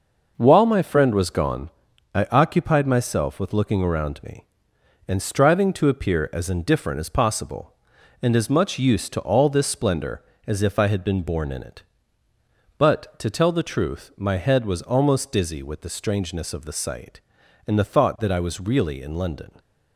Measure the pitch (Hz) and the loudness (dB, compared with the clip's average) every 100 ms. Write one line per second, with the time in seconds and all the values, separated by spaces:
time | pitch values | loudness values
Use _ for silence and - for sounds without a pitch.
0 | _ _ _ - 123 175 226 208 - 143 | _ _ _ 2 6 8 6 2 2 4
1 | 135 104 92 - 71 62 78 _ _ _ | 4 2 0 0 -2 -4 -10 _ _ _
2 | _ 92 104 123 160 180 - 151 139 123 | _ -2 2 2 2 0 0 0 2 0
3 | - 101 71 - 95 104 101 101 90 80 | 0 -2 -2 -4 -2 -2 0 0 0 0
4 | 73 73 - - _ _ _ _ _ _ | -4 -8 -14 -18 _ _ _ _ _ _
5 | - 95 - - 139 175 196 - 147 131 | -4 -4 -2 4 4 4 0 2 0 0
6 | - 82 73 85 87 90 85 156 - 69 | 0 0 -2 -6 -4 -4 0 -2 -2 -6
7 | 85 - 113 - - - - _ _ _ | -4 0 0 -2 -8 -12 -14 _ _ _
8 | _ _ 123 117 110 147 196 - 131 101 | _ _ 0 2 2 2 0 0 2 2
9 | - - - 110 147 139 139 - 110 85 | -2 -8 0 2 4 2 -2 -2 -2 -2
10 | 69 57 _ _ - 101 101 - 101 104 | -4 -10 _ _ -6 -2 0 2 0 0
11 | 98 95 85 80 73 64 55 - _ _ | 0 -2 -2 -4 -4 -6 -12 -20 _ _
12 | _ _ _ _ _ _ _ _ 147 - | _ _ _ _ _ _ _ _ 2 2
13 | - _ 113 - 170 170 156 - 80 69 | -6 _ -6 0 0 0 -4 -2 -2 -4
14 | - - 101 95 139 131 110 87 - 127 | -14 -6 -2 -2 0 0 0 -6 -2 0
15 | 143 135 - 107 82 76 67 76 85 - | 2 0 0 -2 -2 -6 -10 -10 -10 -8
16 | - 101 87 87 80 80 73 - - 60 | -4 -4 -4 -6 -8 -10 -10 -8 -8 -10
17 | - - _ _ _ _ - 107 98 151 | -14 -20 _ _ _ _ -2 0 2 2
18 | 113 - 104 90 87 - 92 135 85 67 | 2 0 -2 -2 -2 -6 -2 0 -2 -6
19 | 67 80 92 73 - _ _ _ _ | -8 -6 -6 -6 -14 _ _ _ _